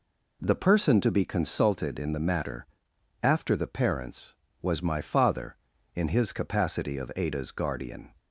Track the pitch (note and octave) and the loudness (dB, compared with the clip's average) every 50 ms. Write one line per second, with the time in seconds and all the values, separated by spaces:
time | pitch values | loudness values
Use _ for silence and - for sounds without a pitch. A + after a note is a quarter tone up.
0 | _ _ _ _ _ _ _ _ - F#2 G2 - - F#3 G3+ G#3 - - B2 G2+ | _ _ _ _ _ _ _ _ 0 0 0 2 4 4 4 4 6 4 4 6
1 | - B2 F2 G2 F2+ - - F#2 D#2 - - - B2 G#2+ G2 - E2 C#2+ B1 C2 | 4 4 2 2 0 2 0 -2 -2 0 0 2 2 2 2 0 -4 -4 -4 -4
2 | C#2+ D2+ D#2 D2+ D#2 F2+ F2+ E2 - - A#1 A#1+ - _ _ _ _ _ _ _ | -4 -4 -2 0 0 0 0 0 -2 -4 -8 -10 -12 _ _ _ _ _ _ _
3 | _ _ _ _ - B2+ D#3 D#3+ - - A2 D2+ D#2+ - - - C3 G#2 D#2+ C2+ | _ _ _ _ 0 2 2 2 0 -2 0 0 0 -4 -2 0 0 0 0 -2
4 | B1+ A#1 - - - - _ _ _ _ _ _ - F#2 E2+ D#2 F2 E2+ D#2 D2+ | -4 -8 -10 -14 -16 -18 _ _ _ _ _ _ -2 -2 -2 0 0 -2 -2 -2
5 | - - - C#3 B2+ A2+ - B1+ A#1 A1+ - _ _ _ _ _ _ _ _ F2 | -4 0 2 2 4 4 2 -2 -6 -10 -12 _ _ _ _ _ _ _ _ -2
6 | E2+ D2+ D#2+ A#2+ A#2+ - - - - - - G#2+ F#2 D#2+ - - - D2 C#2 C2+ | -2 2 2 2 0 0 -2 -6 -6 -2 0 0 0 0 -2 -4 -4 -4 -4 -4
7 | C2 A#1+ - - F#2 D#2 C#2+ C#2+ C2 - - - E2+ D2 C2+ B1 C2+ A#1+ A1+ - | -6 -6 -4 -2 -2 -2 -2 -4 -6 -6 -4 -4 -2 -2 -2 -4 -6 -10 -10 -12
8 | A1 - _ _ _ _ | -14 -16 _ _ _ _